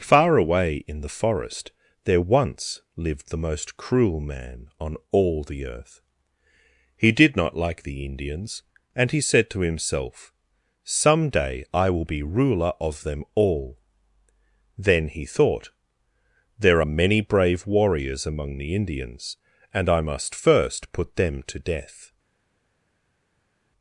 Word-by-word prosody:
Far 155 +3 +7
away 85 -4 +2
in 75 0 -10
the 75 - -10
forest - - -3 0.3
there 85 - +4
once 125 +9 0
lived 80 -2 -6
the 85 - -6
most 80 -2 -6
cruel 120 -10 +1
man 65 -4 -11
on 80 0 -8
all 85 -6 +2
the 70 -1 -10
earth. - - -14 1.0
He 110 0 +6
did 155 +5 +7
not - - 0
like 85 0 -4
the 70 0 -9
Indians, 70 +9 -9 0.3
and 125 0 +2
he 155 - +1
said 115 -3 +4
to 95 - -6
himself, 85 -3 -4 0.5
"Some 155 +1 +4
day 65 - -2
I 95 +1 +2
will 85 -2 -2
be 75 +4 -6
ruler 120 -11 +2
of 75 -2 -5
them 75 -1 -6
all." 85 - +1 1.0
Then 80 -2 +3
he - - -10
thought, - - +1 0.9
"There 85 -2 +6
are 75 +1 0
many 105 +5 +5
brave 90 -4 +2
warriors 75 -10 +1
among 75 -3 -7
the 70 +6 -6
Indians, 70 - -6 0.4
and 95 -1 0
I 85 -1 +4
must 75 -3 -5
first - - +2
put - - -6
them 70 -2 -1
to - - -10
death." - - -8
80 Hz, 140 wpm, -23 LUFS, 75-100 Hz, 1.0 s, Far